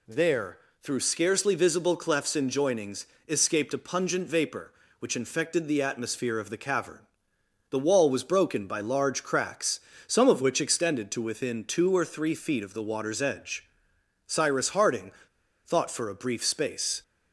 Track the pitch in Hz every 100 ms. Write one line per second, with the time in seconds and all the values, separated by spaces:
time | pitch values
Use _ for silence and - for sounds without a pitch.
0 | - 117 170 131 95 - _ _ - 131
1 | - - 170 190 208 170 180 170 170 165
2 | 165 147 - 156 131 131 143 113 101 98
3 | - _ - 151 - 160 143 139 - 180
4 | 185 185 180 165 - 104 80 _ _ _
5 | 113 131 113 160 165 175 151 143 139 135
6 | 120 - 123 113 101 110 135 131 - -
7 | _ _ _ _ _ _ _ 135 147 196
8 | 151 127 - 190 175 120 98 107 104 135
9 | 139 123 - 151 107 - - - - -
10 | - - 262 147 131 131 139 - 170 135
11 | 101 123 113 110 127 117 107 - 180 185
12 | 160 - 156 143 - 135 98 113 107 110
13 | 107 110 139 92 - - _ _ _ _
14 | _ _ - - 151 135 120 180 208 117
15 | 95 - _ _ _ _ - 170 - -
16 | 110 98 127 117 - - 139 73 - -
17 | _ _ _